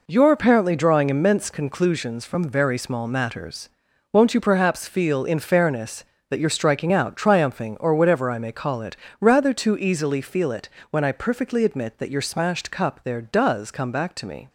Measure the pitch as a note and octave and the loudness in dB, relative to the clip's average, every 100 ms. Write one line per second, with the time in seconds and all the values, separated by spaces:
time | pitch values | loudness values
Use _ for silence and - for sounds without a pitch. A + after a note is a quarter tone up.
0 | - F#3+ D4 D4+ A#3+ A#3 F3+ D#3+ E3 D#3 | 0 4 4 4 4 4 2 2 4 4
1 | C#3+ C#3 F#3 G#3 - - C#3+ - F3+ D#3+ | 2 2 2 2 -2 -6 -8 -2 0 0
2 | B2 A#2 - F3 D#3+ C#3 C#3 B2 - A#2+ | -4 -8 -6 -4 -2 0 0 -2 -4 -6
3 | A#2 C3 A#2+ G2 E2+ - - _ _ _ | -4 -2 -4 -6 -12 -14 -18 _ _ _
4 | _ G#3 A#3 A#3+ G#3 F#3+ F3+ - - F#3+ | _ 4 4 2 2 2 2 -2 -6 -2
5 | E3+ C3+ C3+ D#3+ - F3+ E3+ B2 A2 - | 0 0 0 -4 2 2 4 0 -6 -12
6 | - _ _ B2 D#3 - D#3+ C#3+ E3 F#3+ | -18 _ _ -2 -2 2 0 0 0 0
7 | A2+ - G#3+ G3 C#3+ - A2+ G#2+ E3 D#3 | 0 0 4 4 2 -2 -10 -4 0 4
8 | E3+ D#3 B2+ A#2 A2+ - D3+ B2 G#2 - | 4 2 0 -4 -8 -6 -6 -6 -8 -12
9 | - - G#3+ C4+ C4+ - A3 G3+ F#3+ E3+ | -20 0 4 4 2 0 0 0 0 -2
10 | D3+ C#3 - F3+ D#3+ A2 - - - D3+ | -2 -4 -4 -4 -2 -4 -10 -20 -6 -2
11 | C#3+ C3 - A#3+ B3 A#3+ A3 C3+ A2+ _ | -2 -2 -4 -4 -2 0 0 -2 -8 _
12 | C3 C#3 - - E3+ E3+ - - E3+ - | -6 -4 -4 -2 -2 -4 -8 -4 -4 -4
13 | C3 A#2+ A2+ G3+ B3+ A2 G#2+ - B2+ B2+ | -8 -8 -2 0 2 -2 -8 -6 -4 -4
14 | F3 - G2+ C#2+ - | -6 -8 -12 -12 -14